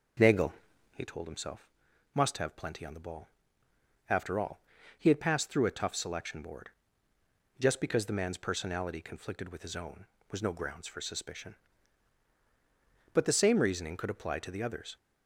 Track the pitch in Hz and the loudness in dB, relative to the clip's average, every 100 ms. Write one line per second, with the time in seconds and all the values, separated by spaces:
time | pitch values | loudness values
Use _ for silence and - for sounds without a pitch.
0 | _ - 110 98 78 - _ _ _ - | _ 8 8 8 2 -2 _ _ _ -12
1 | - - 82 82 76 69 - _ _ _ | -10 -8 -10 -8 -10 -10 -18 _ _ _
2 | _ 139 139 - 78 - 80 80 80 80 | _ 2 2 2 -6 -4 -10 -8 -12 -10
3 | 85 80 80 _ _ _ _ _ _ _ | -10 -12 -14 _ _ _ _ _ _ _
4 | - 95 - 95 101 - _ _ - - | -2 -2 0 -2 -2 -8 _ _ -20 2
5 | 165 147 165 151 - 147 107 - 95 - | 4 6 4 0 0 2 2 2 -4 -2
6 | 90 85 - 80 78 73 - _ _ _ | -4 -6 -6 -10 -12 -14 -16 _ _ _
7 | _ _ _ _ _ - 127 - 127 120 | _ _ _ _ _ 2 2 2 0 0
8 | 104 101 92 90 - 92 95 90 90 82 | 0 -2 -2 -4 -4 -4 -2 -4 -4 -6
9 | - - - 95 90 87 85 87 80 - | -10 -12 -10 -8 -10 -10 -8 -8 -8 -14
10 | - _ _ 98 101 87 76 80 - 87 | -20 _ _ -2 -2 -2 -6 -6 -12 -10
11 | - - - 90 92 95 _ _ _ _ | -8 -8 -10 -12 -14 -18 _ _ _ _
12 | _ _ _ _ _ _ _ _ _ _ | _ _ _ _ _ _ _ _ _ _
13 | _ - - - 208 233 110 87 82 90 | _ 2 4 4 6 6 4 2 -6 -6
14 | 101 - - 76 - 92 120 - - - | -6 -4 -4 -4 -4 -6 -6 -6 -10 -16
15 | _ _ | _ _